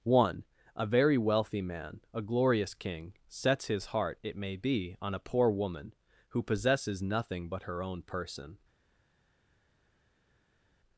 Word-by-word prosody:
One, 120 Hz, -7 st, +5 dB, 0.3 s
A 115 Hz, -, -1 dB
VERY 130 Hz, +5 st, +6 dB
wealthy 110 Hz, -1 st, +2 dB
man, 85 Hz, 0 st, -8 dB
a 115 Hz, -, -5 dB
glorious 115 Hz, -2 st, +3 dB
king, 85 Hz, -2 st, -8 dB, 0.2 s
sets 130 Hz, +1 st, +1 dB
his 100 Hz, -3 st, -2 dB
heart, -, -, -1 dB
it -, -, -6 dB
may 100 Hz, -1 st, -5 dB
be, 95 Hz, -4 st, -1 dB
on 100 Hz, -1 st, -3 dB
a 95 Hz, -, -3 dB
poor 125 Hz, +1 st, +3 dB
woman, 100 Hz, -4 st, -4 dB, 0.4 s
who 120 Hz, -, -1 dB
possesses 110 Hz, -3 st, +1 dB
nothing 95 Hz, -4 st, -3 dB
but 95 Hz, +3 st, -6 dB
her 90 Hz, 0 st, -5 dB
own 90 Hz, -3 st, -7 dB
person. -, -, -8 dB
105 Hz, 135 wpm, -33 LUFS, 95-120 Hz, 0.4 s, VERY